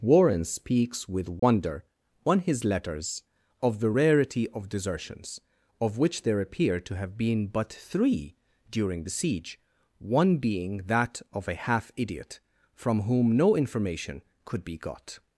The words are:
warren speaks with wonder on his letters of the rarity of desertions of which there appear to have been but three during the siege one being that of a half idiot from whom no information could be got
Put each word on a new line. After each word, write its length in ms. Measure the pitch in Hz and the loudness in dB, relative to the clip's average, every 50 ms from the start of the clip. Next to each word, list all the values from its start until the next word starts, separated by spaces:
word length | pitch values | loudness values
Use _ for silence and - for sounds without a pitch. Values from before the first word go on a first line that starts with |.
warren 440 | 110 113 143 180 185 151 98 85 82 | 6 8 8 8 8 6 4 2 -2
speaks 640 | - - - _ - 127 120 120 120 - - - | -4 -6 -10 _ 0 2 2 2 2 -2 -10 -8
with 220 | - 92 95 90 92 | -4 -4 -4 -4 -4
wonder 560 | 87 87 120 123 117 101 82 85 73 78 - _ _ _ _ _ _ _ _ | -2 2 4 4 4 4 2 -2 -6 -6 -12 _ _ _ _ _ _ _ _
on 140 | 156 180 196 | 2 2 2
his 260 | 180 175 147 120 113 | 2 0 -2 0 0
letters 560 | 104 98 90 - 90 78 78 78 - - - _ _ _ _ _ _ _ _ | 0 0 0 -2 -4 -6 -6 -8 -8 -10 -12 _ _ _ _ _ _ _ _
of 200 | - 123 110 104 | -2 -2 0 0
the 100 | 117 110 | 0 0
rarity 600 | 107 131 151 160 151 147 135 - - 117 113 - | 2 4 4 6 6 4 4 2 0 -2 -2 -2
of 180 | - 113 98 101 | -4 -10 -8 -4
desertions 720 | - 101 92 98 87 80 - - - - 90 - - - _ _ _ _ _ _ _ _ | -6 -4 -4 -4 -6 -6 -8 -12 -16 -16 -16 -18 -18 -18 _ _ _ _ _ _ _ _
of 180 | 117 110 104 117 | -2 -2 2 2
which 240 | 151 170 - - | 0 0 0 -2
there 180 | - 117 107 101 | -2 0 0 0
appear 380 | 98 - - - 175 113 90 87 | -2 -4 -2 0 0 0 0 -2
to 160 | - - 98 | -4 -6 -6
have 220 | 92 98 92 98 | -6 -6 -8 -4
been 320 | 110 117 117 113 110 104 95 | -2 0 0 0 0 -2 -2
but 240 | - 110 107 - | -2 -4 -4 -4
three 640 | - - - - - 180 233 277 247 - 73 76 _ _ _ _ _ _ _ - | -10 -20 -14 -6 -2 2 2 2 2 0 -4 -10 _ _ _ _ _ _ _ -6
during 320 | - 117 104 95 90 85 | -2 -2 0 0 -2 -4
the 80 | 80 92 | -6 -8
siege 480 | - - - 165 110 82 78 - - _ _ _ _ _ _ _ _ _ | -6 -2 -2 -2 -2 -2 -6 -12 -18 _ _ _ _ _ _ _ _ _
one 380 | - 98 117 143 175 190 180 | -6 0 2 4 4 4 4
being 400 | 147 117 113 104 90 90 92 101 98 92 | 2 2 -2 -2 -2 -4 -6 -6 -8 -2
that 340 | 90 110 117 120 120 - - - _ | 0 2 2 2 0 -4 -14 -18 _
of 160 | - 101 95 - | -8 -6 -6 -6
a 60 | 87 | -8
half 360 | - - - 120 113 - - _ | -6 -2 -2 -2 -2 -2 -6 _
idiot 420 | - 120 104 90 71 - _ - - _ _ _ _ _ _ _ | -6 -6 -4 -6 -10 -12 _ -18 -20 _ _ _ _ _ _ _
from 260 | - - 120 113 107 | -6 -2 0 0 0
whom 340 | 101 110 127 123 123 117 113 | 0 2 2 4 4 4 4
no 200 | 123 165 202 208 | 4 4 4 4
information 680 | 160 139 117 - 117 101 92 85 82 - - 71 69 _ _ _ _ _ | 2 0 -2 -2 -4 -2 -2 -4 -6 -8 -10 -10 -12 _ _ _ _ _
could 180 | - - 90 | -8 -8 -8
be 140 | 85 85 82 | -6 -8 -12
got 420 | 80 - 78 65 - _ - - - _ _ _ | -10 -10 -12 -12 -12 _ -20 -20 -20 _ _ _